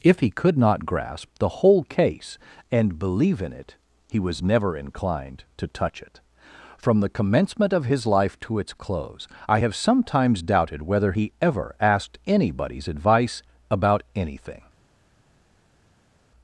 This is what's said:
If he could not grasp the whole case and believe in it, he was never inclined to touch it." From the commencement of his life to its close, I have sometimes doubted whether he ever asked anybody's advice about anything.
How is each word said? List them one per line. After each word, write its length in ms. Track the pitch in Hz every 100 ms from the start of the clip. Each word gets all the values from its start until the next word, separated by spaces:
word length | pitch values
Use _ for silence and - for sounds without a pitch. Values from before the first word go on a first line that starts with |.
If 180 | 165 185
he 120 | 117
could 260 | - - 151
not 280 | 110 98
grasp 440 | - 82 - 73 - _
the 240 | 101 -
whole 220 | 190 196
case 560 | 143 - 151 - - - - - _
and 260 | 120 110 80
believe 440 | 95 92 185 156
in 120 | 82
it, 220 | 65 - _ _ _ _
he 100 | 110
was 220 | 90 82
never 340 | 90 113 101
inclined 680 | 76 71 - 92 76 67 65 _ -
to 100 | 85
touch 340 | - 87 -
it." 180 | - _ _ _ - - - -
From 220 | - 107
the 100 | 101
commencement 640 | - 98 123 196 - 202
of 120 | 185
his 220 | 123 139 117
life 320 | 98 98 -
to 180 | - 110
its 160 | 92
close, 540 | - - 90 - - - - -
I 100 | 110
have 180 | 117
sometimes 680 | - - 254 - 139 127 104
doubted 400 | 85 95 82 76
whether 300 | 78 101 101
he 220 | 95 107 _
ever 360 | 170 113 64 -
asked 400 | 107 101 - - -
anybody's 600 | 202 120 65 71 65 73
advice 560 | 76 92 113 120 - _ _ _
about 320 | 101 101 104 - 104
anything. 480 | 82 69 - - _ _ _ _ _ _ _ _ _ _ _ _ _ _ _ _ _ _